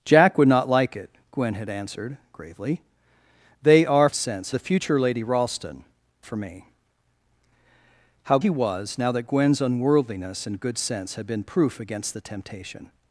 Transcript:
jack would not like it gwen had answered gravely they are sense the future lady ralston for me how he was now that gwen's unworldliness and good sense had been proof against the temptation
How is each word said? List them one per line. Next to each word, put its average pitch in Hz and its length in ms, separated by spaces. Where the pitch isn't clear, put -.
jack 160 320
would 143 100
not 131 220
like 127 260
it 98 140
gwen 120 220
had 101 160
answered 101 480
gravely 98 480
they 156 240
are 143 280
sense - 380
the 131 80
future 160 420
lady 123 220
ralston 113 640
for 113 120
me 95 300
how 139 140
he 202 100
was 107 480
now 123 160
that 120 140
gwen's 139 340
unworldliness 123 840
and 101 140
good 120 180
sense 98 380
had 110 120
been 107 160
proof 151 360
against 107 340
the 104 80
temptation 98 680